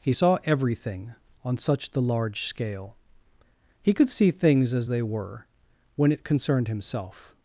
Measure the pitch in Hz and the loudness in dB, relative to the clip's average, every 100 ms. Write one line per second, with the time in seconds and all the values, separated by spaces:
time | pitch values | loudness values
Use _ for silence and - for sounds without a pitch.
0 | - 120 180 185 - 143 127 113 117 95 | 0 2 2 2 0 0 0 -2 -6 -10
1 | 113 113 _ _ 127 123 - 139 - 135 | -12 -18 _ _ -6 -4 -2 -2 -2 -2
2 | 123 117 113 101 - - 113 98 98 _ | -2 -2 -4 -6 -8 -6 -8 -8 -12 _
3 | _ - _ _ _ _ _ _ - 202 | _ -20 _ _ _ _ _ _ -2 2
4 | 262 - 196 - 165 139 123 123 120 120 | 2 6 4 6 4 4 2 -2 -2 -2
5 | 113 110 95 113 - _ _ _ _ - | -2 -4 -8 -12 -20 _ _ _ _ 0
6 | 147 151 - 147 - 135 110 107 98 113 | 2 2 0 -2 2 0 0 -4 -6 -6
7 | 92 - - _ | -8 -18 -20 _